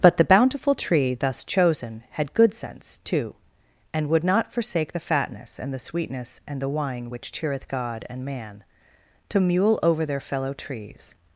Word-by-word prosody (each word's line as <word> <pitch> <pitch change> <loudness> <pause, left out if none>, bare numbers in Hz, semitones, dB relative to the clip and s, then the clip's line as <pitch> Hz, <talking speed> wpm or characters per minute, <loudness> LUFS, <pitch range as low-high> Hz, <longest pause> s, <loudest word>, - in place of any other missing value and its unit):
But 180 -1 +8
the 165 - +6
bountiful 260 +8 +5
tree 140 - +2
thus 130 +1 +1
chosen 145 - +1
had 150 -2 -4
good 230 -2 +6
sense 225 - -1
too, - - -2 0.6
and 155 -2 -1
would 160 0 +3
not 190 +5 +2
forsake 195 -10 -1
the 175 - -3
fatness 140 -9 -2
and 135 +1 -6
the 130 - -5
sweetness 130 -4 -1
and 145 -2 -6
the 135 - -2
wine 135 -5 -4
which 120 0 -6
cheereth 140 -4 -4
God 120 -4 -5
and 130 +1 -8
man, 110 -7 -8 0.7
to 200 - +3
mule 185 +4 +3
over 160 -1 +3
their 140 -2 -3
fellow 135 0 -4
trees. 115 -7 -6
145 Hz, 175 wpm, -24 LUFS, 130-175 Hz, 0.7 s, But